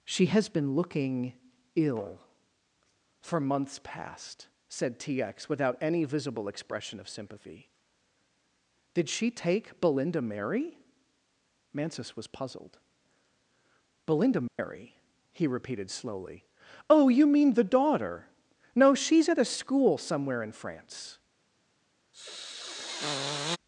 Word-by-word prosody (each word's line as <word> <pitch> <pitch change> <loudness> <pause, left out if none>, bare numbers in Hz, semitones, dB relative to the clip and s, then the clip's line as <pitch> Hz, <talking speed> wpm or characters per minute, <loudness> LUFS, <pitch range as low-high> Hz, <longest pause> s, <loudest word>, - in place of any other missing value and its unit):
"She 185 - +3
has 215 +2 +3
been 140 -5 -1
looking 130 -7 -2 0.4
ill 150 -8 -1 1.0
for 170 - -3
months 140 -1 -2
past," - - -13 0.2
said 120 -2 -5
T. 135 -3 -3
X, - - -8
without 140 -5 -1
any 160 +1 +1
visible 140 -7 -5
expression 100 - -9
of - - -15
sympathy. - - -16 1.2
"Did 175 -2 0
she 230 +2 0
take 205 -2 -3
Belinda 160 0 +1
Mary?" 205 - -4 0.9
Mansus 145 -5 -7
was 110 -1 -11
puzzled. 130 +1 -12 1.3
"Belinda 225 +12 +3
Mary?" 120 - -9 0.4
he 165 - -1
repeated 125 -6 -6
slowly. 95 -2 -10 0.4
"Oh, 300 -2 +9
you 265 +4 +7
mean 290 -2 +6
the 240 +1 +5
daughter. 265 +9 +1 0.5
No, 270 +2 +8
she's 310 +5 +5
at 335 -3 +3
a 255 - +5
school 270 +3 +2
somewhere 140 -7 -3
in 110 -1 -8
France." - - -13
155 Hz, 110 wpm, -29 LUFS, -, 1.3 s, Oh